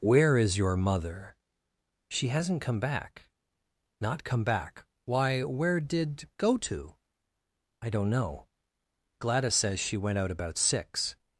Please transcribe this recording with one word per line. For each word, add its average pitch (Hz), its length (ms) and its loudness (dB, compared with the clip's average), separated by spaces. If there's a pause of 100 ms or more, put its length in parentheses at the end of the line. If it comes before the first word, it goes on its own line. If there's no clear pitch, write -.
Where 139 320 6
is 107 220 4
your 95 180 2
mother?" 92 600 -2 (720)
"She - 200 -2
hasn't 165 340 -2
come 117 160 0
back." 131 500 -6 (720)
"Not 107 240 -4
come 120 200 0
back? 104 420 -2 (180)
Why, 131 400 0
where 160 380 0
did 151 560 -4
go 233 180 2
to?" 78 400 -6 (840)
"I 117 80 -6
don't 104 200 0
know. 107 380 -2 (720)
Gladys 120 380 0
says 98 260 0
she - 160 -4
went 101 220 0
out 95 120 0
about 85 280 -6
six." - 580 -2 (240)